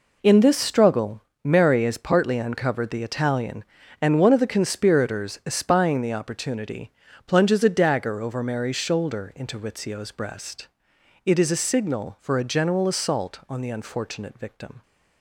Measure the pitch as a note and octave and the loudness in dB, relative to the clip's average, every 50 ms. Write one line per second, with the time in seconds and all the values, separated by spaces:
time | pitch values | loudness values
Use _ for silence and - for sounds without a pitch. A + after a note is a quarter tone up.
0 | _ _ _ _ - G#3 G3+ G#3 G#3+ C#4 D4 - - - - A#3+ A3 F#3+ D3 A#2+ | _ _ _ _ 4 6 8 8 8 6 4 2 -4 -2 4 6 6 6 4 2
1 | A2 G#2 A2 G#2+ _ _ _ _ _ C#3+ D3+ F3+ F3+ D#3 C3+ A#2 A#2 A#2 A2+ - | -4 -4 -8 -14 _ _ _ _ _ 2 4 4 6 6 4 4 2 0 -2 -6
2 | - - E3+ F3 D#3+ A#2+ B2+ A#2+ A#2 A#2 A#2 - B2+ C3 A2+ A#2 A#2 A2 - A2+ | -2 0 2 2 2 0 -4 -4 -4 -6 -6 -4 -4 -4 -2 -4 -6 -6 -6 -8
3 | A2+ A2+ - - D#3 D3 C3+ B2+ A#2 - - A#2 - _ _ _ - - - _ | -8 -8 -4 -2 0 0 0 0 -4 -6 -10 -12 -16 _ _ _ -20 -20 -8 _
4 | D3+ D3+ D3+ D3+ F3 A3+ C4+ B3 B3+ G#3+ - G3+ F#3 - - - - G3 E3+ D3 | 0 2 4 6 6 6 6 4 2 0 0 0 0 0 -2 0 2 4 4 4
5 | B2+ A2 A2 G#2 G2+ G2+ - - _ - - - - - F3 F#3 F#3 E3 D3 C3 | 2 0 -2 -6 -6 -8 -12 -12 _ -8 -8 -8 -2 0 2 2 2 2 0 0
6 | A#2+ A#2 A2+ G#2+ G#2+ - A2+ - - C#3+ B2 G#2+ G#2+ - - - - - _ _ | -2 -4 -6 -6 -8 -10 -12 -10 -8 -6 -6 -6 -8 -10 -10 -12 -12 -16 _ _
7 | _ _ - - _ - F3+ F3+ G3 G3 G#3+ G3+ A3+ G#3+ F3 F#3+ F3 D#3+ C#3+ B2 | _ _ -20 -20 _ 2 4 4 6 4 4 4 4 2 4 4 2 4 2 0
8 | - A#2+ G#2+ G#2 A2 A#2 A#2 B2+ A#2+ B2 B2 A#2+ A#2+ B2+ C3 - - - E3+ E3 | -2 -4 -6 -4 -6 -6 -4 -4 -4 -4 -4 -4 -4 -4 -4 -6 -2 -2 -2 0
9 | E3+ D#3 A2+ G#2 G2 - - - C3 - - A2 G#2+ A2 - - - G#2+ G#2 G#2 | 0 -2 -6 -6 -8 -10 -12 -12 -12 -10 -10 -8 -10 -10 -10 -10 -10 -10 -10 -10
10 | G#2 - - - A2 G#2 A2 A2+ - - - - - _ _ _ _ _ _ _ | -10 -12 -10 -10 -10 -10 -10 -14 -16 -16 -16 -16 -20 _ _ _ _ _ _ _
11 | _ _ _ _ _ F#3+ F3+ E3+ F3 D3+ E3+ E3 - - - B3+ G#3+ E3+ C3 G#2+ | _ _ _ _ _ 0 2 2 2 0 0 -4 -2 0 0 0 0 -2 -4 -4
12 | - - - _ _ - C3+ B2+ B2 B2 - D#3 D#3+ F3 F3+ F#3 F#3+ F#3+ F#3 - | -6 -10 -14 _ _ -2 -2 -2 -2 -2 -2 0 0 0 0 0 -2 -2 -2 -4
13 | - - D3+ A#2+ F#2 F#2 - - _ _ C3+ B2+ B2+ B2 A#2 A2 G#2 - - B2 | -2 -2 -2 -2 -4 -6 -10 -18 _ _ -8 -8 -6 -6 -8 -8 -10 -8 -8 -8
14 | A2 - - - G#2 F#2+ - - - G#2+ _ _ A#2 - - A#2+ _ _ _ _ | -8 -8 -10 -12 -12 -14 -12 -14 -14 -14 _ _ -16 -16 -16 -20 _ _ _ _
15 | _ _ _ _ | _ _ _ _